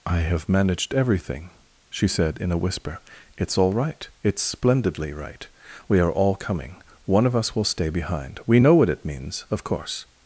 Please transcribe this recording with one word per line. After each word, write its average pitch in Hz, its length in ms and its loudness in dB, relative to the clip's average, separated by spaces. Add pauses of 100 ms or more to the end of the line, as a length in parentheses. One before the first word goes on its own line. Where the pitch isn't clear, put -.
"I 87 140 0
have 82 280 -2
managed 95 460 0
everything," 92 560 -2 (400)
she - 180 0
said 82 320 0
in 92 120 -2
a 85 60 0
whisper. - 420 -4 (380)
"It's - 200 -2
all 95 160 4
right; 139 340 -4 (160)
it's - 180 0
splendidly 95 720 0
right. 73 340 -12 (400)
We 98 120 4
are 87 120 4
all 98 240 2
coming; 85 480 -8 (220)
one 101 200 4
of 123 100 0
us 113 200 -2
will 107 100 0
stay 82 240 -2
behind. 78 560 -6
We 117 140 6
know 139 180 8
what 131 140 6
it - 160 -4
means, 71 460 -8
of 104 120 -4
course." - 440 -6 (180)